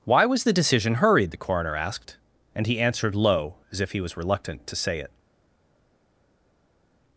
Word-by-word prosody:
"Why 215 - +6
was 255 +1 0
the 225 - +4
decision 130 - +3
hurried?" 120 - +4
the 90 - -12
Coroner 85 -4 -3
asked 75 +1 -7 0.4
and 110 - -2
he 120 0 0
answered 120 -3 0
low, 105 -8 +1
as 95 - -5
if 100 - -4
he 105 - -3
was 85 -3 -8
reluctant 100 +4 -4
to - - -9
say - - -2
it. - - -11
105 Hz, 170 wpm, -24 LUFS, 90-120 Hz, 0.4 s, Why